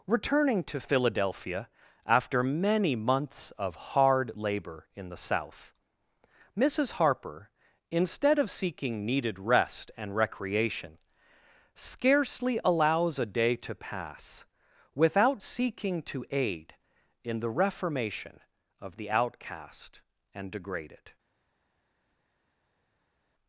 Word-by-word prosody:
Returning 245 -1 +3
to 145 - -6
Philadelphia 120 -8 0 0.4
after 125 0 +4
many 175 +4 +2
months 130 +5 -1
of 95 -4 -5
hard 130 - +3
labor 100 -7 -5
in 100 -2 -11
the 90 - -11
South, - - -4 0.8
Missus 280 +5 +2
Harper, - - 0 0.4
instead 185 - +3
of 285 - +3
seeking 135 - -4
needed 115 -4 -1
rest 120 +5 +2
and 105 -3 -8
recreation, 105 -5 -1 0.8
scarcely 255 -3 +2
allows 165 -2 +3
a 125 - 0
day 115 +4 +2
to - - -9
pass - - -10 0.5
without 200 - +4
seeking 205 -8 -2
to 130 -3 -7
aid 120 - -2 0.5
in 115 -1 -4
the 115 0 -2
reformation 165 - -2 0.4
of 95 -1 -12
the 105 -2 -9
outcast 120 +3 -3 0.3
and 95 -1 -9
degraded. 95 -6 -9
130 Hz, 100 wpm, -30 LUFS, -, 0.8 s, after